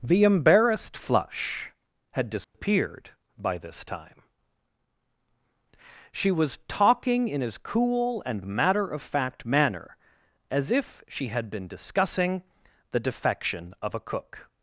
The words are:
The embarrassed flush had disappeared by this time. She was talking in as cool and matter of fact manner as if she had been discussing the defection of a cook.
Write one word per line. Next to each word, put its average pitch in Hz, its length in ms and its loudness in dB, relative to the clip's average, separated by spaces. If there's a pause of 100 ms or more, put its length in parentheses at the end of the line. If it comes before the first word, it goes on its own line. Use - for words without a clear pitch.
The 180 200 6
embarrassed 202 720 4
flush - 760 -2 (400)
had 123 180 -2
disappeared - 800 -4 (280)
by 98 200 -2
this 85 260 -10
time. 80 400 -12 (1900)
She - 180 0
was 160 280 0 (100)
talking 240 580 2
in 139 160 -2
as 113 140 -4
cool 240 680 -2
and 101 220 -4
matter 175 420 0
of 143 120 -8
fact - 440 -4
manner 120 520 0 (520)
as 139 220 -2
if - 380 -2
she - 180 -8
had 113 240 -4
been 95 160 -6
discussing 185 760 -2 (500)
the 123 80 0
defection 101 800 -4
of 107 120 -6
a 110 60 -6
cook. - 500 -10 (140)